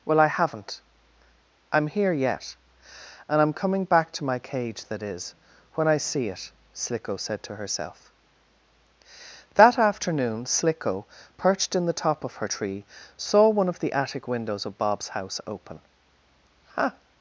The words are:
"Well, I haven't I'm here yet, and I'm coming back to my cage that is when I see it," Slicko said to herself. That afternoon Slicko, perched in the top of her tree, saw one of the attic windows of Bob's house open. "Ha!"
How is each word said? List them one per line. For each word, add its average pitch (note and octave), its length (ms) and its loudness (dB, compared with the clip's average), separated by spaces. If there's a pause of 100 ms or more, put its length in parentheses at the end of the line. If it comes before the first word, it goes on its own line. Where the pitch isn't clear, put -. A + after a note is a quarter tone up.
"Well, D#3 160 4
I D#3 60 8
haven't D3+ 560 -4 (880)
I'm D3+ 140 2
here F#3+ 260 0
yet, C3 440 -2 (760)
and D3+ 100 4
I'm D3+ 140 4
coming F#3+ 320 -2
back E3 280 4
to - 100 -8
my C3 160 -2
cage A#2+ 460 -6
that G#2 180 -8
is F#2 320 -8 (400)
when D#3 120 0
I D#3 100 4
see C3+ 300 -2
it," - 260 -10 (200)
Slicko - 440 -6
said - 260 -6
to G#2 140 -12
herself. F2+ 540 -8 (1400)
That A#3 240 10
afternoon C#3 720 0
Slicko, A2 580 -2 (320)
perched - 380 0
in F3+ 100 0
the E3+ 160 -4
top D#3 220 0
of - 140 -10
her G#2+ 100 -4
tree, G2+ 420 -6 (320)
saw G#3+ 320 4
one G3+ 200 2
of F3 100 -6
the D3+ 120 -2
attic C3+ 360 -4
windows A2+ 400 -4
of G2 100 -10
Bob's G#2 320 -2
house F#2+ 380 -8
open. F#2+ 340 -12 (960)
"Ha!" - 200 0 (260)